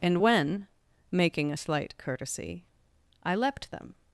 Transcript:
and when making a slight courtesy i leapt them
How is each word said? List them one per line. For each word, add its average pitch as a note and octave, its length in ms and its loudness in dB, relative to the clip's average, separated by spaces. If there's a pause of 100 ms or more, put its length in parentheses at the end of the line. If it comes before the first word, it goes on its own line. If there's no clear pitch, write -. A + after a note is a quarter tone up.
and F3 220 4
when G3 460 4 (440)
making D3 400 2
a C#3 60 -4
slight D3 440 -4
courtesy - 680 -8 (580)
i F3+ 120 -2
leapt C4 360 -4
them - 240 -12 (200)